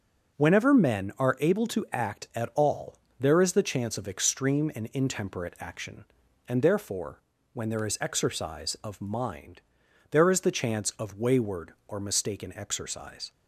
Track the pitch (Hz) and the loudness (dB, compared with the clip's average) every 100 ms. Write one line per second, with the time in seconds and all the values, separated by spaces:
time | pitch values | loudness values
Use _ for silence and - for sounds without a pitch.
0 | _ _ _ - 151 202 254 277 147 104 | _ _ _ 2 6 6 8 6 6 2
1 | 98 - 131 - 151 196 233 226 - 120 | -4 0 0 2 0 2 0 -2 -2 -4
2 | 110 - - 117 117 - 147 - - _ | -4 -6 -10 -6 -2 2 2 0 -8 _
3 | _ _ 135 165 185 202 196 135 117 - | _ _ 4 6 6 2 0 -2 -4 -6
4 | 101 92 - - 131 143 151 123 110 135 | -8 -2 -2 0 0 0 -2 -4 -6 -2
5 | 131 - 101 92 87 - 85 - - - | -2 -2 -8 -6 -8 -8 -12 -10 -14 -14
6 | - _ _ _ - 123 147 202 - 95 | -20 _ _ _ -4 2 4 2 -2 -8
7 | 73 - _ _ _ 120 110 110 107 - | -8 -14 _ _ _ -8 -4 -4 -4 -4
8 | 156 - - - 85 78 78 - 110 98 | -4 -2 -2 -2 -8 -8 -10 -10 -12 -10
9 | 101 110 123 76 - 87 _ _ _ _ | -6 -4 -4 -8 -16 -20 _ _ _ _
10 | _ 147 175 185 185 - 120 107 101 - | _ 4 6 4 0 0 -2 -2 -4 -6
11 | 110 98 120 131 104 90 80 _ - 104 | -12 -2 2 2 2 -6 -10 _ -12 -8
12 | 101 - - 98 92 101 101 - 85 - | -2 -2 -2 -8 -10 -12 -8 -8 -8 -10
13 | 65 67 - _ | -14 -14 -16 _